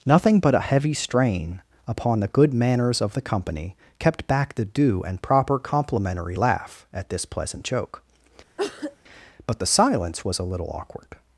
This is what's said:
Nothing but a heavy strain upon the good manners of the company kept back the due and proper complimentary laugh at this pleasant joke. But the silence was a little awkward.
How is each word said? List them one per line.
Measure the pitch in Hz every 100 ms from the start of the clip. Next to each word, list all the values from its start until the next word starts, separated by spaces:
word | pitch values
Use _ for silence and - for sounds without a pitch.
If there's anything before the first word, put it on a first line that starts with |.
Nothing | - 160 220 214
but | 147
a | 120
heavy | - 135 151
strain | 147 - 123 127 90 80 95 _ _ -
upon | 113 120 113
the | 98
good | - 151
manners | 120 120 123 123 120
of | 104
the | -
company | - 107 90 78 82 - _ _
kept | 160 - -
back | 135 139
the | -
due | 104 143 143 92
and | 90 92
proper | - 135 131 139
complimentary | - 147 139 117 95 87 87
laugh | 90 120 104 - - _
at | 85 -
this | 90
pleasant | - - - 90
joke. | - 123 - - _ _ _ - - - 403 - 294 - - - - - -
But | 117
the | 92
silence | - 247 156 85 87
was | 101 90
a | 90
little | 90 80
awkward. | 78 - - - - _